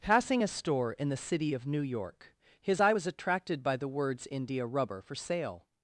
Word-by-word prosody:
Passing 240 +3 +5
a 210 - +4
store 130 -11 0
in 145 +1 -2
the 135 - -1
city 155 +3 -1
of 130 -1 -4
New 145 +1 0
York, 125 -4 -6 0.2
his 195 +1 +2
eye 205 +1 +9
was 210 -5 +2
attracted 180 -4 -1
by 135 0 +2
the 140 - -5
words 135 -3 -2
"INDIA 130 -2 -3
RUBBER 115 -6 -1
FOR 120 +9 -12
SALE." 140 - -4
140 Hz, 205 wpm, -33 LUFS, 130-180 Hz, 0.2 s, eye